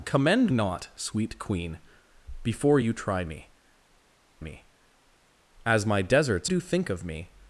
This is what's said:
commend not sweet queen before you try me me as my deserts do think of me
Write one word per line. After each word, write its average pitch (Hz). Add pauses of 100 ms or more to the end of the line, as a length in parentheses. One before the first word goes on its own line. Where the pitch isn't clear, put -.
commend 170
not 104
sweet -
queen 85 (640)
before 139
you 113
try 92
me 78 (880)
me 78 (1000)
as 113
my 104
deserts 117
do 185
think 175
of 90
me 82 (180)